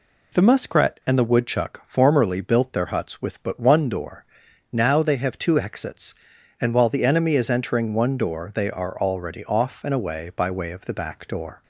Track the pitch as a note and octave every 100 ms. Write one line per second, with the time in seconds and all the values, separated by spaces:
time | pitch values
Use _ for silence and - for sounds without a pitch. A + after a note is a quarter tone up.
0 | _ _ _ - G3+ C4 - - - _
1 | - C3 A#2 A#2+ A#2+ G#2+ E2 - _ -
2 | C3+ D#3 G2+ F2+ F#2+ A#2 B2+ - F2 F2+
3 | - - G2 - F#2+ - A#2+ D#3 C#3+ F#2+
4 | D2 - _ _ _ _ _ A#2 A#2+ D3
5 | D3+ C3+ C3 - - D#3 G#2 - - -
6 | - - _ _ _ _ A#2 A#2+ A#2 C3+
7 | A#2+ D#3+ E3 C#3+ A#2 B2 A#2+ A#2+ A2+ G#2+
8 | B2 C3 G2 D#2+ F2 G#2+ G2+ - F#2 -
9 | F#2+ F#2 F2 E2+ G#2 A2 B2 - D3 C#3
10 | F#2 D#2+ E2+ - F#2 F#2 E2+ F2+ - G2+
11 | D#2 - - F#2 D#2+ -